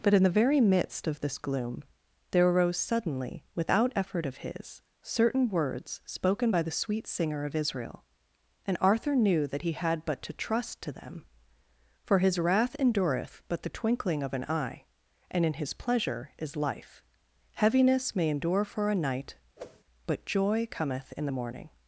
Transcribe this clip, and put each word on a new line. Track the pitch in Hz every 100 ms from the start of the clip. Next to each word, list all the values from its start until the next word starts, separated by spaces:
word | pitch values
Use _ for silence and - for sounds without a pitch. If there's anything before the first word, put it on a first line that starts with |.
But | 208
in | 196
the | 185
very | 190 247 294
midst | 214 185 - - -
of | 147
this | 143 -
gloom, | - 135 120 139 - _ _ _ _
there | 180 180
arose | 175 175 175
suddenly, | - 233 170 135 127 - _
without | - 160 196 247
effort | 214 185 175
of | 151 -
his, | - - - - _ _
certain | - - 233 262 247
words | 185 143 131 - -
spoken | - - 185 202 233
by | 185
the | 165
sweet | - - 214 -
singer | - 160 151
of | 147
Israel; | 156 151 135 117 - _ _ _ _ _ _
and | - 185
Arthur | 190 226 294
knew | 277 208 165 143
that | 143
he | 165
had | 151 170 165
but | 156 139
to | -
trust | - - 226 233 -
to | -
them: | 139 - 160 - _ _ _ _ _ _ _
"For | - 190
his | 190 180
wrath | 170 196 247 -
endureth | 254 202 175 127 - - _
but | 170
the | 160
twinkling | - 220 240 196 151
of | 135
an | 131
eye, | - 160 127 - _ _ _ _ _
and | 175
in | 165
his | 143 151
pleasure | - - 240 - 117 - -
is | 151
life; | 147 147 - - - _ _ _ _ _
heaviness | - 214 262 262 262 -
may | 190 160
endure | 147 160 190
for | 208 - 208
a |
night, | 208 147 127 - - _ _ - _ _ _
but | - 156
joy | - 196 196 220 233
cometh | - 147 127 -
in | -
the | 147 131
morning." | 120 113 151 _